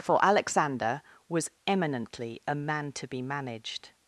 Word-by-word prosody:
For - - +5
Alexander 125 -2 +4 0.3
was 165 -2 0 0.2
eminently 130 -10 -1
a 145 - +1
man 145 -1 -2
to 140 - -7
be 130 0 -6
managed. 125 -4 -5
140 Hz, 130 wpm, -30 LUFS, 120-150 Hz, 0.3 s, For